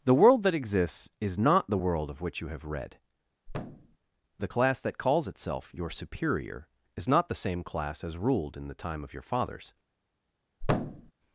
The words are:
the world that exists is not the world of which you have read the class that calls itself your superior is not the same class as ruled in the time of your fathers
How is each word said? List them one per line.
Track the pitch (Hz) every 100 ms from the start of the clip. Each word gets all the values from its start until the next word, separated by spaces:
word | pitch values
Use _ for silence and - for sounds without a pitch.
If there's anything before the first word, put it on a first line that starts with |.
the | 127
world | 131 214 262
that | 196
exists | 165 107 101 87 - - _
is | 101 90
not | 123 180 -
the | 101
world | 90 82 73
of | 71
which | 87 -
you | 78
have | 76
read | 76 73 52 - _ _ _ _ - - - - - _ _ _ _ _
the | -
class | 120 131 131
that | 110 -
calls | 127 156 120
itself | - 87 67 -
your | - 82
superior | - - - 160 90 55 53 - _ _ -
is | 95
not | 147 -
the | -
same | 104 90
class | 87 82 73 76
as | 87 82
ruled | 113 120 73 69
in | 71
the | 69
time | 85 78
of | 71
your | 67
fathers | - 123 110 - - _ _ _ _ _ _ _ _ _ - - - - - _ _